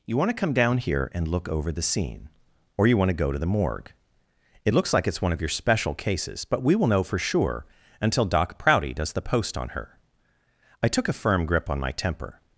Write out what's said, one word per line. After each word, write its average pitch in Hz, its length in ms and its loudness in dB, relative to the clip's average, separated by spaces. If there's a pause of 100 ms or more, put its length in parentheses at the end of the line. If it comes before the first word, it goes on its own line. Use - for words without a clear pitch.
You 113 120 0
want 175 120 2
to 240 60 -4
come 175 180 -2
down 120 260 4
here 69 340 0
and 85 140 0
look 87 200 -2
over 78 240 -2
the 80 100 -4
scene, 62 480 -4 (480)
or 104 100 4
you 120 100 6
want 92 120 4
to 92 40 0
go 78 180 0
to 71 80 -2
the 76 60 -2
morgue? 87 460 -2 (760)
It 110 100 4
looks 170 200 2
like 104 140 2
it's 92 140 -4
one 87 120 2
of 78 80 -4
your 78 80 -4
special - 440 0
cases, - 520 -6
but - 180 -2
we 147 120 4
will 214 120 2
know 98 160 4
for 92 160 -2
sure 71 460 -2 (360)
until 110 240 2
Doc 85 340 0
Prouty 98 340 2
does 76 200 -6
the - 80 -2
post - 360 -2
on 62 120 -6
her." - 300 -12 (800)
I 113 60 2
took 247 220 0
a - 40 -2
firm 92 320 2
grip 82 240 0
on 71 100 -2
my 67 120 -4
temper. - 500 -6 (160)